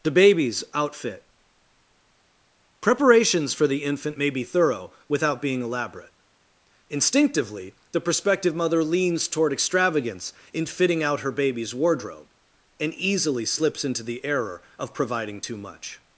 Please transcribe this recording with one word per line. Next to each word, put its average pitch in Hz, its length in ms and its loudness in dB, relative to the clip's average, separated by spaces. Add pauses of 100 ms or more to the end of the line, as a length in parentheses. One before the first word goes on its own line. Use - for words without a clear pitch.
THE 160 80 0
BABY'S 165 520 4 (100)
OUTFIT. 143 500 -6 (1600)
Preparations 233 720 6
for 151 140 4
the 139 160 -2
infant 143 340 -4
may 143 140 0
be 131 160 -4
thorough 123 480 0 (180)
without 147 320 0
being 131 220 -2
elaborate. 120 500 -8 (800)
Instinctively, 135 840 0 (200)
the 170 80 0
prospective 180 540 0
mother 165 300 2
leans 175 420 0
toward 156 280 0
extravagance 147 800 -2 (180)
in 160 140 -4
fitting 170 360 2
out 147 180 0
her 135 120 -4
baby's 117 420 -2
wardrobe, 120 520 -2 (520)
and 156 140 -2
easily 160 540 -2
slips - 380 -2
into 117 180 -2
the 120 200 -8
error 120 380 -4 (180)
of 131 140 -8
providing 110 480 -4
too 110 180 -8
much. 98 440 -14 (180)